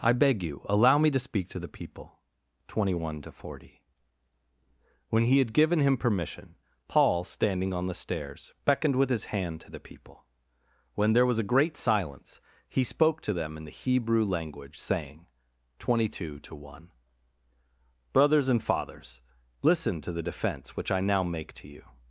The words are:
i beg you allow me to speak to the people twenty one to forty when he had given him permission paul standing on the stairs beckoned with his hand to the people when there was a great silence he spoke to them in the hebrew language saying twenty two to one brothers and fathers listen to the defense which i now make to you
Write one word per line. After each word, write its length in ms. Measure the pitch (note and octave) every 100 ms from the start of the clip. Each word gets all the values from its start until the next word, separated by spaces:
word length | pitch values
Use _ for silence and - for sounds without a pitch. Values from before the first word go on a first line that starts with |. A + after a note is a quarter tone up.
i 100 | A#2
beg 280 | B2 C#3+ A2+
you 220 | E2 C#2+
allow 320 | - G#2 A#2+ D3
me 140 | D#3
to 80 | C3+
speak 280 | - G2+ F2+
to 100 | F#2
the 80 | E2
people 500 | - E2+ - D#2 _ _ _ _ _ -
twenty 360 | - G2 F2
one 180 | D#2+ D#2
to 100 | D#2
forty 520 | - E2+ C#2 - _ _ _ _ _ _ _ _ _ _ _ _ _ _
when 160 | A2+
he 120 | A#2 C3+
had 160 | A#2+
given 260 | A2 D#3 E3
him 160 | C#3
permission 600 | C3+ B2 G2 D#2+ - D2+ - _ _ -
paul 360 | D3+ C3+ F2
standing 480 | F2+ - G#2+ F#2 F#2+
on 140 | F#2
the 160 | F#2 F2
stairs 540 | - E2+ C#2+ C#2+ - _
beckoned 300 | - C#3 C#3+
with 160 | B2+ C3+
his 140 | A#2
hand 360 | - G#2 F2+ D#2+
to 100 | -
the 80 | D#2+
people 460 | - C#2 - - _ _ _ _ _ _ _
when 180 | - G#2+
there 120 | A2
was 120 | B2+ A2+
a 140 | G2+
great 260 | A#2+ D#3+ -
silence 640 | - G#2+ D#2 C2+ - - _ _ _
he 160 | -
spoke 380 | B2+ - D#3+ D#3+
to 120 | -
them 240 | F2+ D#2 D#2
in 80 |
the 120 | D#2 -
hebrew 480 | B2+ B2+ A2+ A2+
language 540 | G#2 F2 D#2+ C#2+ C#2+ -
saying 480 | - F#2 D2 D2+ - _ _ _ _ _
twenty 420 | - A#2 A2 -
two 200 | E2 D2
to 160 | -
one 360 | D2 C#2+ D2 F2 _ _ _ _ _ _ _ _ _ _ _ _
brothers 380 | C3 C#3+ D3+ C3+
and 140 | A#2+
fathers 580 | - D#2+ C#2+ D2 - - _ _ _ _
listen 400 | C#3+ E3+ A#2 E2+
to 100 | E2
the 180 | E2 E2
defense 460 | - G#2 C#2+ -
which 140 | - -
i 220 | F#2+ G2
now 100 | G2
make 320 | F2+ E2 D#2
to 140 | - D2
you 240 | C#2+ - - _